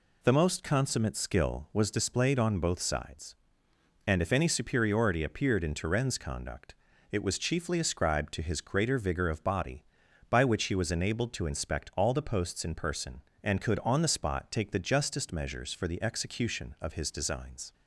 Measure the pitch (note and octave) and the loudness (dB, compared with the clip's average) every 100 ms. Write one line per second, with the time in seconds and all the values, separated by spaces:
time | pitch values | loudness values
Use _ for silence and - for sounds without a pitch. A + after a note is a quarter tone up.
0 | _ _ - C#3 F3+ - - C#3 C3+ A#2+ | _ _ 4 6 4 0 0 0 2 2
1 | A2 - - G2 C2 B1 C#2 G#2 G#2 - | 0 -2 0 2 2 -2 -4 0 0 0
2 | - B2 B2+ C3+ A2+ G2 E2+ F2+ - C2+ | -2 2 2 4 2 2 0 0 -2 -4
3 | A#1+ - - - _ _ _ _ _ _ | -6 -16 -20 -20 _ _ _ _ _ _
4 | - F#2 D#2+ B2+ E3 - A#2+ B2 A2 G#2 | 2 2 4 4 4 0 0 2 4 4
5 | A2+ E2 D2+ - C#3 G#2 E2 D2 D#2+ G2 | 2 2 -2 0 2 2 2 -2 0 0
6 | C3 - D#2 B1 B1 A#1+ - - _ _ | 0 -4 -6 -8 -8 -12 -16 -20 _ _
7 | _ G#2 G2 - - E3+ E3+ F3 D#3+ - | _ -2 0 -2 -2 -2 0 -2 -2 0
8 | D#2+ D2+ D2+ - D#2 D2+ - G2 A2+ C3+ | 2 2 -2 -6 -4 -6 -2 0 2 0
9 | F#2+ F2+ F2+ D#2 F#2+ F#2+ C2+ C2 _ _ | 0 0 0 0 -2 -2 -4 -10 _ _
10 | _ _ - A#2 C3+ G#2+ - G2 F2 E2+ | _ _ 2 4 4 2 2 0 2 0
11 | F#2+ A2 A#2+ - E2 C#2+ - C#2+ - - | 0 0 -4 -2 -4 -2 -4 -4 -4 0
12 | G#2+ C3 - G#2 E2+ - F2 D#2 D#2 D2 | 2 2 0 -2 -2 -4 -6 -4 -4 -4
13 | - B1+ - _ G#2 G2 - F#2+ - C3+ | -8 -12 -18 _ -2 0 2 0 2 0
14 | E3 - D#2 C2+ - A#2+ G2+ G2 - C3+ | 2 0 -2 -4 -4 -4 -2 -2 0 0
15 | C#3+ C#3+ - D#2+ C#2 B1+ B1 - F2 E2 | 0 -6 -6 -4 -4 -6 -10 -6 -4 -2
16 | G#2+ - - - A#2 - - - E2 - | -4 -4 -8 -2 -2 -2 -10 -8 -8 -4
17 | D2 - D2 C#2 C2 B1+ - _ | -6 -4 -4 -4 -8 -12 -14 _